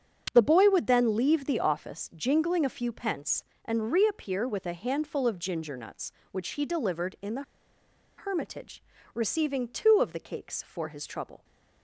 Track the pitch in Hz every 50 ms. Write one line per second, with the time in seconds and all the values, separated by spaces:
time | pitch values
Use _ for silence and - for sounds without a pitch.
0 | _ _ _ _ _ - _ 247 208 233 311 349 403 415 381 370 220 - 247 240
1 | 247 226 208 214 254 285 320 294 269 294 269 185 - 156 147 - - - 175 -
2 | - - 170 160 - 240 294 320 294 339 359 359 294 254 - - 240 240 226 -
3 | - 226 151 143 147 - - - - _ _ _ _ - 233 226 214 220 277 381
4 | 415 440 415 - - - 185 190 226 262 214 190 - 175 175 165 202 240 269 294
5 | 311 - - 285 262 240 208 175 - 185 180 165 156 151 135 123 117 98 - -
6 | - - _ _ _ _ - 190 175 - - - 294 240 349 330 254 196 170 156
7 | 175 185 - _ - 202 226 262 285 _ _ _ _ _ _ _ _ _ _ _
8 | _ _ _ - - 392 392 339 - - - - - - - - _ _ _ -
9 | - - _ 233 226 - - 320 311 285 277 262 247 233 - - - 440 440 392
10 | 262 165 170 170 _ - 175 - - - - - - - - 175 156 151 147 143
11 | - - - 165 139 - 67 - _ _ _ _ _ _ _ _